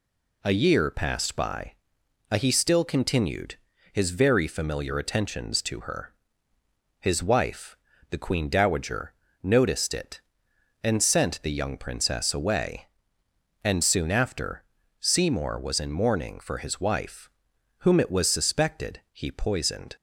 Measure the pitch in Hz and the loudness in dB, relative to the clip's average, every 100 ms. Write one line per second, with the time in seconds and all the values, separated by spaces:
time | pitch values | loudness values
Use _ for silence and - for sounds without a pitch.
0 | _ _ _ _ 104 98 170 135 73 - | _ _ _ _ 0 2 4 4 2 0
1 | 71 62 - - 57 50 - _ _ _ | -2 -2 -4 -4 -4 -4 -10 _ _ _
2 | _ _ _ 104 131 - - 170 165 143 | _ _ _ 0 2 2 4 2 4 0
3 | 120 135 90 60 - - _ _ _ - | 2 2 0 -4 -10 -16 _ _ _ -2
4 | 92 90 139 113 78 - 78 73 69 69 | 0 4 4 4 2 -2 -2 -2 -4 -4
5 | - 110 104 - 55 55 - 60 - - | -2 -2 -2 -6 -4 -4 -4 -8 -8 -10
6 | - _ _ _ _ _ _ _ _ _ | -12 _ _ _ _ _ _ _ _ _
7 | 98 85 87 123 69 - - - _ _ | -2 0 2 2 2 -6 -18 -20 _ _
8 | _ 80 - 90 76 87 101 76 67 57 | _ -10 -2 -2 2 4 4 2 -4 -10
9 | - _ _ _ 92 117 117 76 - - | -10 _ _ _ 2 4 4 0 -4 -6
10 | - - _ _ _ _ _ _ 113 110 | -10 -18 _ _ _ _ _ _ 0 2
11 | - 175 107 - 78 71 67 65 - 60 | 2 2 2 -2 -4 -2 -4 -6 -8 -4
12 | - 62 - 71 82 98 50 50 _ _ | -2 -2 -2 -2 0 0 -2 -10 _ _
13 | _ _ _ _ _ _ 107 92 - 98 | _ _ _ _ _ _ 0 2 2 2
14 | 80 107 127 - 52 50 _ _ _ _ | 2 0 0 -4 -8 -10 _ _ _ _
15 | - - 175 107 69 58 65 - 73 78 | 0 2 2 0 -2 -4 -4 -4 -4 0
16 | 117 98 58 50 - 67 69 - 98 101 | 0 0 -4 -12 -10 -8 -8 -4 -2 -2
17 | - - - _ _ _ _ _ 180 175 | -4 -14 -20 _ _ _ _ _ 4 4
18 | - 92 85 - - - 156 - - - | 4 2 2 0 0 0 -2 -2 -12 -12
19 | _ - 69 - 107 98 - 50 - - | _ -8 -8 -4 -2 0 -2 -6 -14 -16